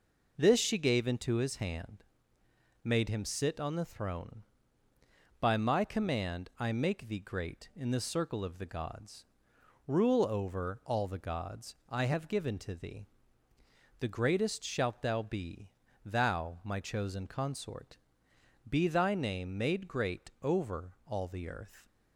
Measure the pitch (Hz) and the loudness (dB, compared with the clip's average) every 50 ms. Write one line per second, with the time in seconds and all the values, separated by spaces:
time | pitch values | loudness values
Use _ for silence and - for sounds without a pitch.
0 | _ _ _ _ _ _ _ - 139 196 247 233 - - 233 185 147 131 120 120 | _ _ _ _ _ _ _ 6 8 8 8 8 6 0 0 2 4 6 6 6
1 | 117 123 123 117 - - 117 117 123 135 - - 107 90 85 82 - 104 104 - | 4 2 0 0 2 2 2 2 2 0 -2 -4 -2 -2 -2 -4 -6 -10 -14 -20
2 | - _ _ _ _ _ _ _ _ _ _ _ _ _ _ _ _ 117 117 117 | -20 _ _ _ _ _ _ _ _ _ _ _ _ _ _ _ _ 2 4 4
3 | 113 107 107 110 101 - - - 143 139 160 - 147 147 156 170 165 - - - | 4 2 0 -2 -2 -4 -2 0 0 0 0 0 -4 -2 -2 -2 -4 -4 -6 -6
4 | 107 95 87 85 90 - - 110 104 _ _ _ _ _ _ _ _ _ _ _ | -4 -4 -4 -4 -6 -10 -14 -16 -20 _ _ _ _ _ _ _ _ _ _ _
5 | _ _ _ _ _ _ _ _ - 117 110 110 107 117 135 175 214 - - 220 | _ _ _ _ _ _ _ _ 4 4 4 4 4 4 4 2 2 0 0 -2
6 | 214 190 143 110 98 90 85 87 90 - _ - 120 117 113 117 139 180 202 - | 0 2 2 2 0 0 -2 -4 -8 -10 _ -4 -2 -2 0 2 0 0 0 -2
7 | - 110 110 98 95 - - 92 85 87 90 _ - - _ - 135 120 123 123 | -6 -6 -6 -6 -6 -4 -4 -2 -2 -4 -6 _ -18 -20 _ -6 -2 0 0 0
8 | - - - 165 165 - - 107 98 92 90 92 98 85 - 82 80 - - - | -2 -2 -2 -2 -2 0 -2 -4 -4 -4 -6 -8 -10 -6 -4 -4 -4 -4 -6 -10
9 | 107 - - - - _ _ _ _ _ _ _ _ _ _ _ _ - 131 175 | -14 -16 -18 -20 -20 _ _ _ _ _ _ _ _ _ _ _ _ 0 2 4
10 | 220 247 254 247 190 107 110 101 98 92 87 95 90 90 95 - _ - 123 107 | 4 6 6 4 4 4 2 -2 -2 -2 -2 -2 -2 -2 -4 -6 _ -2 0 0
11 | 101 92 95 90 - - 82 82 87 98 104 110 117 - - _ _ _ 120 123 | 0 -2 -4 -6 -4 -4 -4 -4 -4 -6 -10 -12 -14 -16 -18 _ _ _ -4 -2
12 | 127 123 151 165 160 - 208 208 165 135 104 92 - - 92 85 - 92 95 101 | 0 0 0 -2 -2 -2 -2 -2 0 -2 -4 -4 -6 -8 -8 -8 -10 -12 -12 -12
13 | 101 _ _ _ _ _ _ _ _ _ _ _ - _ _ _ _ _ _ _ | -16 _ _ _ _ _ _ _ _ _ _ _ -20 _ _ _ _ _ _ _
14 | 127 113 98 113 117 131 175 190 214 214 - - - - - - 131 120 113 - | -6 -4 0 2 4 4 4 4 2 -2 -2 -6 -8 -6 0 0 0 0 0 -2
15 | - 120 113 113 110 107 117 101 90 85 - - 101 - _ _ _ _ _ _ | -2 0 0 0 -2 -2 -4 -4 -4 -6 -8 -12 -16 -20 _ _ _ _ _ _
16 | _ 104 98 117 123 117 95 85 80 85 87 85 92 101 101 98 95 - - 107 | _ -2 0 2 2 2 2 0 -2 -6 -8 -10 -6 -4 -4 -4 -4 -4 -2 -2
17 | 101 98 92 98 95 - - - 135 143 139 - - - - - - _ - _ | -2 -2 -2 -6 -8 -6 -4 -4 -4 -4 -4 -8 -10 -10 -10 -12 -12 _ -20 _
18 | _ _ _ _ _ _ _ _ _ _ _ _ _ 113 139 151 175 170 156 170 | _ _ _ _ _ _ _ _ _ _ _ _ _ 0 2 2 2 4 4 4
19 | 180 196 208 190 139 107 95 92 90 92 95 98 113 143 180 202 190 175 - 131 | 2 4 2 0 0 0 0 -2 -4 -4 -2 0 2 2 2 0 -4 -4 -2 0
20 | 110 92 90 - _ - _ _ - 135 170 190 156 107 92 80 90 92 - _ | 0 0 0 -4 _ -20 _ _ -2 0 2 2 0 -2 -4 -6 -6 -10 -16 _
21 | _ - 117 98 92 87 92 92 85 85 - - 104 - - - - _ _ _ | _ -4 -2 -2 -2 -2 -4 -6 -6 -6 -8 -10 -12 -14 -16 -20 -20 _ _ _
22 | _ _ _ | _ _ _